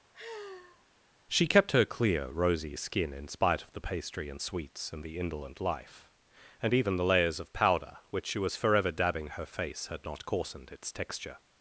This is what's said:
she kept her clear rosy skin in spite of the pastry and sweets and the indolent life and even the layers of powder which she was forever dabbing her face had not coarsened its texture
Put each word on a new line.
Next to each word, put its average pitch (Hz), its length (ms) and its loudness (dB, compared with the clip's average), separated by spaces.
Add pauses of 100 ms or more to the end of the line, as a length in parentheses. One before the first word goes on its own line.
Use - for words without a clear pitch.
(1300)
she - 140 4
kept - 260 6
her 120 140 6
clear 82 420 2
rosy 78 480 2
skin 80 380 -2
in 69 140 -10
spite 85 340 2
of - 100 -18
the - 80 -10
pastry 78 500 -6
and 69 120 -10
sweets - 540 -8
and 78 100 -8
the 80 160 -8
indolent 76 400 -4
life 78 500 -4 (540)
and 113 100 4
even 104 220 4
the 90 80 2
layers 87 380 4
of 82 100 -10
powder 90 460 2 (140)
which 95 160 -4
she - 120 -4
was 95 160 0
forever 104 380 4
dabbing 80 380 0
her 82 140 -8
face - 420 -8
had - 180 -8
not 73 200 -8
coarsened 80 460 -4
its - 220 -12
texture - 460 -10 (220)